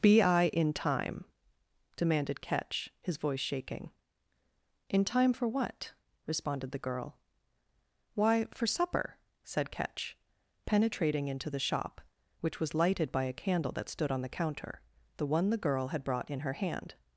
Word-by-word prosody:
"Be 210 +1 +10
I 175 -4 +7
in 160 -2 +2
time?" - - -1 0.7
demanded 150 -5 +1
Ketch, - - -2
his 175 -5 -2
voice 145 -3 -1
shaking. 135 -1 -4 1.0
"In 195 0 +4
time 250 +4 +5
for 245 0 0
what?" 260 +4 -3 0.3
responded 145 -4 -2
the 140 -2 -6
girl. 125 -1 -4 1.0
"Why, 225 +2 +5
for 235 - -1
supper," 350 +9 +1 0.2
said - - -2
Ketch, - - -4 0.5
penetrating 170 -10 +2
into 135 +2 -4
the 140 - -2
shop, 135 - -1 0.4
which 165 0 -3
was 160 -1 -1
lighted 170 0 +3
by 130 0 +1
a 130 - -2
candle 170 -3 0
that - - -5
stood 150 -4 -1
on 130 -1 0
the 130 - -4
counter, 155 0 -4 0.3
the 150 - -1
one 165 +7 +3
the 225 - +3
girl 135 -9 0
had 140 -3 -3
brought 130 +2 -2
in 140 -2 -4
her 135 -3 -2
hand. 180 +1 -4
155 Hz, 155 wpm, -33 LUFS, 140-195 Hz, 1.0 s, Be